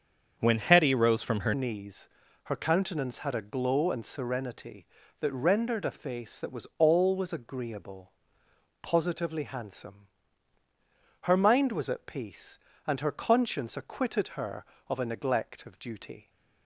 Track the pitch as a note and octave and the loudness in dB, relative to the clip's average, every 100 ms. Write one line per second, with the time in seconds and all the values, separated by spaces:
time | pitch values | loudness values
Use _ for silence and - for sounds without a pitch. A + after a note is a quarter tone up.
0 | _ _ _ _ A#2 A2 - F3 C#3+ C3 | _ _ _ _ 2 2 6 6 8 4
1 | A#2 A2+ - G#2+ G#2+ C3 B2+ G#2 G2+ - | 4 4 0 0 2 0 -2 -4 -8 -12
2 | - _ _ _ - - - F3 F#3+ D#3 | -16 _ _ _ -6 -4 2 2 2 -2
3 | C3 - D3 B2 G2+ C3 B2+ C3+ F3 B2 | -4 -4 -4 -4 -4 -2 0 2 0 -2
4 | A2 - B2 B2+ C3 A2 A#2+ A2 _ _ | -6 -6 -4 -4 -4 -10 -14 -16 _ _
5 | - _ D3+ C3 D3 G#3 A#3 A3+ C#3 - | -20 _ -4 2 2 2 0 -2 -4 -6
6 | C#3 A#2+ A2 - - A#2+ - _ D#3 E3+ | -6 -6 -8 -8 -8 -8 -12 _ 6 6
7 | F#3 F#3+ F#3 D3+ A#2 C3 A#2 G#2+ G2 F#2+ | 4 0 -4 -6 -8 -8 -6 -8 -10 -14
8 | F#2 _ _ _ _ _ _ _ - E3+ | -16 _ _ _ _ _ _ _ 0 2
9 | D#3+ - E3+ D#3+ C3+ C3 A2 - G#2+ G2+ | 2 -4 -4 -4 -6 -8 -10 -12 -16 -18
10 | G2+ _ _ _ _ _ _ _ _ _ | _ _ _ _ _ _ _ _ _ _
11 | _ _ - F#3 G3 B3+ C#4 F#3+ C3+ - | _ _ 2 6 6 6 4 0 -2 -4
12 | - C#3+ G#2+ - - - _ _ - C3+ | -6 -8 -8 -10 -14 -16 _ _ -4 -2
13 | D3 - - A#3+ A#3+ - A#2 - - - | -2 -4 4 4 4 -2 -4 -8 -10 -4
14 | B3+ - - - A2 G#2 - _ _ C3 | -2 -2 -4 -6 -6 -6 -14 _ _ -4
15 | A#2+ A2+ C3 A#2+ - - - F#2+ B2 A2 | -2 -2 0 0 -2 -14 -16 -12 -12 -10
16 | - G#2+ _ _ _ _ | -12 -16 _ _ _ _